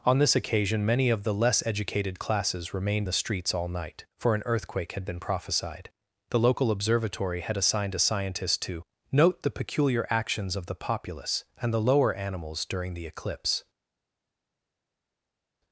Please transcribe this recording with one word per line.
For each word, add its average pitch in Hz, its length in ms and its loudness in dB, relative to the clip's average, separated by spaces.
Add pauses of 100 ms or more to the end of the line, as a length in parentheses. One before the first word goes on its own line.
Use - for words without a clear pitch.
On 127 140 6
this 143 180 6
occasion 104 480 2
many 123 280 4
of 104 120 0
the 104 100 0
less 113 340 2
educated 101 500 -2
classes 98 560 -2
remained 101 340 0
the 92 60 -2
streets - 420 -2
all 87 140 -2
night, 85 360 -6 (140)
for 113 160 4
an 104 100 0
earthquake 104 480 -2
had 92 120 -4
been 90 140 -6
prophesied. 87 720 -4 (400)
The 117 100 2
local 120 320 4
observatory 101 720 0
had 101 160 -4
assigned 101 380 0
a - 100 0
scientist 95 580 -2
to" 85 200 -6 (300)
note 160 280 4
the - 100 0
peculiar 131 600 0
actions 101 460 -2
of 87 100 -6
the - 80 -6
populace - 720 -6 (180)
and 117 100 0
the 113 80 2
lower 123 320 4
animals 90 540 -6
during 90 260 -4
the 85 140 -6
eclipse." - 580 -6 (2000)